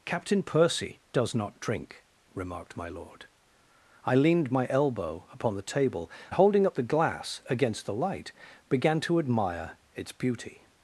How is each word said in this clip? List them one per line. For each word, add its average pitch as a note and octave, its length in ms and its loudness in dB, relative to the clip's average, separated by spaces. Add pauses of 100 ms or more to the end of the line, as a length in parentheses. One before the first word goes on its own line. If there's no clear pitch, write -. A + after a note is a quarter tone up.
"Captain F3+ 380 0
Percy D#3+ 580 2 (140)
does A#2+ 220 2
not G#2 240 -2
drink," - 480 -8 (260)
remarked F2+ 420 -8
my E2+ 140 -8
lord. E2 380 -14 (760)
I B2+ 120 2
leaned D#3 340 4
my B2+ 180 0
elbow G#2+ 640 0
upon A2+ 220 -2
the G2 80 -6
table, A#2 480 -2 (240)
holding G3 340 6
up F#3 80 2
the C3 100 -2
glass A#2+ 680 -2
against A#2+ 340 0
the G2+ 100 -6
light, C#3 380 -4 (380)
began D#3 300 2
to E3+ 180 0
admire G2+ 580 -2 (180)
its - 180 -10
beauty. - 540 -6 (160)